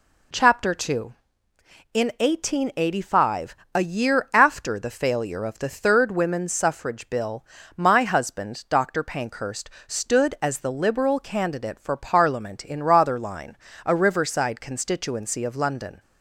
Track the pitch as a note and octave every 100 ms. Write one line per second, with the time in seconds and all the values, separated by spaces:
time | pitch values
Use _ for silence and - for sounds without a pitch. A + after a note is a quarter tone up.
0 | _ _ _ - B3 A#3+ F#3+ F3 - B2+
1 | A2+ - _ _ _ _ _ - _ A3
2 | A#3+ - B3+ D#4+ - C#4+ G#3+ - E3 F#3+
3 | F#3 F#3+ B2+ G2 D#2+ - _ F#3 F3 F#3+
4 | B3+ C4+ - G#3+ C#4+ - - G#2 A#2+ -
5 | C3+ A#2+ A2 F2 A2 - C#3 - G#3 A3
6 | B3 F3+ E3+ F3 F3+ - E3+ D#3+ C#3 A#2
7 | - B2 A2 A2 _ - - - F3+ A3
8 | A3+ E3+ B2+ - G2+ A#2 - C#3+ C3 D#3
9 | D3+ D3+ A#2 - G#2 G#2 - - - -
10 | - B3 C#4+ - D3 C3+ C3 C3 F#3+ A#3+
11 | C4+ C#4 - G#3 F#3 C#3 A2+ - - C#3
12 | - F3 E3 B2+ G#2 G2 - D3 D3+ E3+
13 | C#3+ B2 A2 F2+ C#2+ - - - - E3+
14 | G3 F#3 D#3 - B2+ A2+ - B2+ - F#3
15 | - A#2+ G#2+ - A#2+ C3 C#3+ C3+ G#2 -
16 | _ _